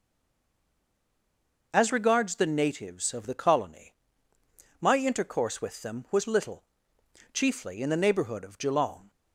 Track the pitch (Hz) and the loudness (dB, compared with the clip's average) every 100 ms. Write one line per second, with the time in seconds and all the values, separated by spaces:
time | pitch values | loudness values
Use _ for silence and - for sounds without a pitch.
0 | _ _ _ _ _ _ _ _ _ _ | _ _ _ _ _ _ _ _ _ _
1 | _ _ _ _ _ _ _ 185 220 247 | _ _ _ _ _ _ _ 2 2 2
2 | 220 233 202 - 170 151 147 139 95 90 | 2 2 0 0 0 2 0 -2 -12 -8
3 | - 120 107 127 - 151 92 78 - _ | -6 -6 -8 0 4 4 0 -14 -20 _
4 | _ _ _ _ _ - _ _ 175 269 | _ _ _ _ _ -20 _ _ 2 2
5 | 262 247 180 - 113 - 104 - 113 117 | 2 -2 -2 -2 -2 -2 -8 -8 -10 -10
6 | 123 202 226 214 - 90 _ _ _ _ | -2 -2 2 0 -2 -14 _ _ _ _
7 | _ _ _ - 269 - 98 95 139 160 | _ _ _ 0 0 0 -10 -6 -2 2
8 | 202 196 120 107 95 98 139 139 127 90 | 2 2 -2 -6 -10 -4 0 0 0 -4
9 | 98 _ _ | -20 _ _